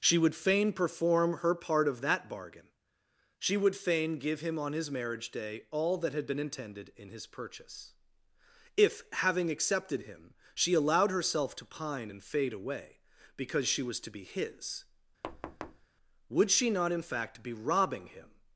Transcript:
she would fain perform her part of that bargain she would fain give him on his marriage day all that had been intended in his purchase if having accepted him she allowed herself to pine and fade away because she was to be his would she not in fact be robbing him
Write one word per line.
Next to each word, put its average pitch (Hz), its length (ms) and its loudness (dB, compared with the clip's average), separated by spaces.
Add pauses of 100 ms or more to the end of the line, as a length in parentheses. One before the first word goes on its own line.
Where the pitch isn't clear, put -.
she - 160 4
would 165 180 6
fain 202 380 2
perform 170 640 2
her 170 160 2
part 156 340 2
of 123 140 0
that 165 260 0
bargain 87 420 -12 (680)
she - 180 -2
would 196 200 4
fain 160 420 0
give 139 240 -2
him 160 160 -2
on 147 160 -2
his 156 160 -2
marriage 120 400 -4
day 110 420 -6
all 160 280 0
that 151 140 -2
had 143 120 -2
been 135 140 -2
intended 107 580 -8
in 101 120 -14
his 107 180 -12
purchase - 680 -14 (840)
if - 280 4 (100)
having 175 380 2
accepted 185 500 -2
him 87 320 -16 (220)
she - 180 2
allowed 165 380 4
herself 160 460 0
to 120 80 -14
pine 135 440 -8
and 101 160 -12
fade 139 300 0
away 107 460 -8 (360)
because 135 320 -2
she - 160 0
was 123 180 -4
to 110 100 -10
be 98 120 -12
his - 600 -8 (1400)
would 185 200 4
she 240 200 4
not 175 220 2
in 170 120 -2
fact 113 400 -6
be 120 100 -6
robbing 123 540 0
him - 240 -18 (240)